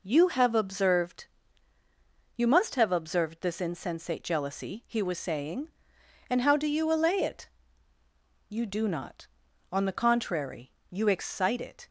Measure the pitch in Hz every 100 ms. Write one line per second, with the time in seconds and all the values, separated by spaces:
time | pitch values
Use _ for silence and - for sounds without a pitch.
0 | 185 277 359 262 247 226 196 190 190 180
1 | 175 - - _ _ _ _ _ _ _
2 | _ _ _ - 233 302 440 262 208 175
3 | 160 180 160 165 180 - 170 175 185 165
4 | - 170 - 160 143 - 123 214 _ 226
5 | 185 175 - 151 143 202 311 _ _ _
6 | _ _ _ 247 262 285 302 302 320 320
7 | 320 392 320 - - _ _ _ _ _
8 | _ _ _ _ _ 214 220 202 214 156
9 | - - - _ _ _ _ 190 196 -
10 | 233 240 - 165 139 135 127 _ _ 180
11 | 214 190 - - 190 240 131 - -